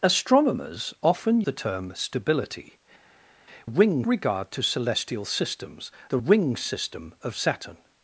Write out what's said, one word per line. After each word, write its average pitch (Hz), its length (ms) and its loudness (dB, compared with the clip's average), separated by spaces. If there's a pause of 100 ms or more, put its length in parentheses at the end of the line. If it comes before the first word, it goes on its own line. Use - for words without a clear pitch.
Astronomers 180 1000 2
often 220 400 4
the 139 80 0
term 95 420 -4
"stability" - 840 -4 (840)
ring 151 400 4
regard 120 500 0
to 123 100 -4
celestial 117 640 -2
systems - 680 -8 (180)
the 135 80 0
ring 139 400 4
system - 680 -8
of - 140 -6
Saturn. - 440 -4 (240)